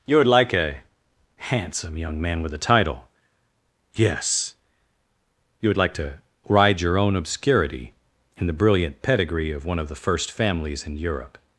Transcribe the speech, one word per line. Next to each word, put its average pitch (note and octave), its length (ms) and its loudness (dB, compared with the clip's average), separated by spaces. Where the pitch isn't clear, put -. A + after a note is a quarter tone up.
You C#3+ 120 4
would C#3 100 6
like B2 260 6
a D#2 240 -2
handsome E2 600 -6
young D#2+ 240 -6
man E2+ 200 -4
with D#2+ 120 -6
a D2 40 -10
title! G2+ 520 0
Yes! - 600 -2
you A2 100 0
would F#2+ 80 2
like F#2 180 2
to C#2+ 200 -6
ride G2+ 340 6
your F2 160 2
own G2+ 180 2
obscurity E2 760 -2
in F#2 80 -2
the E2 80 -2
brilliant F2+ 480 2
pedigree E2 500 -2
of D2 140 -10
one F2 120 -2
of D#2 100 -4
the D2 80 -10
first - 360 -4
families E2 540 -4
in D2 100 -8
Europe. D2+ 420 -8